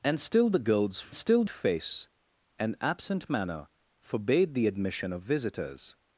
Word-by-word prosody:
And 145 Hz, +4 st, +2 dB
still 225 Hz, +11 st, +4 dB
the 190 Hz, -, +3 dB
girl's 105 Hz, -4 st, +1 dB
still 225 Hz, +11 st, +4 dB
face 80 Hz, -, -2 dB, 0.5 s
and 110 Hz, +1 st, -2 dB
absent 175 Hz, +4 st, -2 dB
manner 85 Hz, -6 st, -3 dB, 0.3 s
forbade 135 Hz, -, +1 dB
the 120 Hz, -3 st, +3 dB
admission 95 Hz, -2 st, -2 dB
of 90 Hz, -, -7 dB
visitors. 110 Hz, -, -4 dB
110 Hz, 135 wpm, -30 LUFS, 95-160 Hz, 0.5 s, still